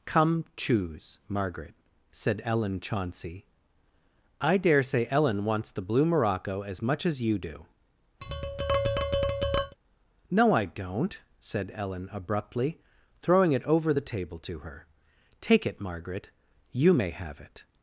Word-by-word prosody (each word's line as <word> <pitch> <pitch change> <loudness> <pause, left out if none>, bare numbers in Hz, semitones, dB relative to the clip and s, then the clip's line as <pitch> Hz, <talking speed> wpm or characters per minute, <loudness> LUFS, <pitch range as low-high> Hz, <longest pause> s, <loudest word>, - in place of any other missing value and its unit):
"Come, 160 0 +3
choose, 90 - -1
Margaret," 100 -3 -5 0.4
said 105 - -1
Ellen 110 -5 -1
Chauncey; 90 -2 -6 0.9
"I 185 - +4
dare 170 -8 +6
say 120 -3 +1
Ellen 135 -8 +2
wants 110 +1 -1
the 105 - -7
blue 120 +10 +3
morocco 100 - +1
as 100 -1 -8
much 145 +8 0
as 150 -8 0
you 110 -2 +1
do." 85 -5 -11 2.6
"No, 220 +3 +6
I - - +3
don't!" 95 -3 -5 0.2
said - - -4
Ellen, 95 -3 -6
abruptly, 105 - -3 0.4
throwing 180 -3 +6
it 125 - -1
over 155 0 +3
the 140 -1 +1
table 90 -7 -6
to - - -9
her; - - -15 0.5
"take 225 -1 +5
it, - - -4
Margaret, 90 0 -8 0.4
you 160 +9 +6
may 95 - +2
have 85 -5 -11
it." - - -18
110 Hz, 130 wpm, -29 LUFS, 95-150 Hz, 2.6 s, dare